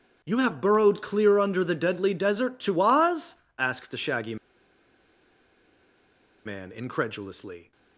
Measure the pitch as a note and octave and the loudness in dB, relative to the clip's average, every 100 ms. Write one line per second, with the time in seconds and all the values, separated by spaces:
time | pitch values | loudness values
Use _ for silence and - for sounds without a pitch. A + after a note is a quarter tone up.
0 | _ _ - A#3 C4 D3 F#3+ G#3+ G#3+ G3 | _ _ -4 0 0 0 2 6 6 4
1 | - G#3 G#3 G3+ G3+ F#3 F3 E3+ E3+ F3+ | -4 2 4 4 2 0 0 0 0 0
2 | G3 F3+ G3 G#3 B3+ B3+ - E3+ F#3+ C#4+ | -2 0 0 0 -2 -2 -2 2 4 4
3 | E4+ E4+ - - _ - C3 B2 - C3 | 2 0 -4 -6 _ -4 -4 -4 -8 -6
4 | - B2 A2 A2 _ _ _ _ _ _ | -4 -4 -6 -10 _ _ _ _ _ _
5 | _ _ _ _ _ _ _ _ _ _ | _ _ _ _ _ _ _ _ _ _
6 | _ _ _ _ A2 G2+ F#2 A2 B2 - | _ _ _ _ -14 -14 -14 -14 -8 -6
7 | A#2 G#2+ G2 - G2+ F2 E2 _ _ | -6 -8 -10 -12 -14 -18 _ _ _